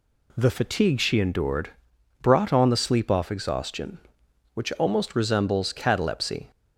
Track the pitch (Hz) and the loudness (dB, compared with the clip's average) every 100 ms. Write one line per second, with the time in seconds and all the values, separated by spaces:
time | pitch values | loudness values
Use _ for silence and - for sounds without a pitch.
0 | _ _ _ - 120 - 120 - 208 131 | _ _ _ 0 0 2 -4 2 2 2
1 | - 113 92 87 69 69 - - _ _ | 0 2 2 0 -2 -2 -6 -14 _ _
2 | _ _ 123 135 208 131 127 120 - 120 | _ _ 4 4 4 2 4 2 0 -2
3 | 107 95 87 101 - 65 - - 76 - | 2 0 0 -6 -4 -4 -6 -10 -10 -12
4 | _ _ _ _ _ - 117 - 165 214 | _ _ _ _ _ -8 -8 -2 0 0
5 | 196 123 110 107 101 98 92 - 127 98 | -2 -2 0 2 2 0 -2 -2 0 0
6 | 82 - - 50 - _ _ | -2 -4 -8 -8 -12 _ _